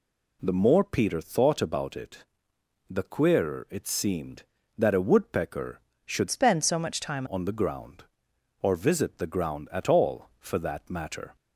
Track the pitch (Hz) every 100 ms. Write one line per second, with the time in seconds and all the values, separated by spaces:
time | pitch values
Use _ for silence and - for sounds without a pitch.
0 | _ _ _ _ 92 92 107 175 - -
1 | 101 82 - - 135 147 90 73 69 -
2 | 58 - _ _ _ _ _ _ _ 98
3 | - - 160 156 80 65 - 98 - -
4 | 104 87 65 64 _ _ _ - 110 95
5 | 95 220 - - 85 - 62 - _ _
6 | - - 95 - 247 170 - 165 165 -
7 | - 139 131 95 90 110 87 67 60 -
8 | - _ _ _ _ _ 98 90 113 170
9 | 98 _ 85 92 82 73 73 92 - 170
10 | 78 60 - _ - 95 80 73 _ 87
11 | 76 - - _ _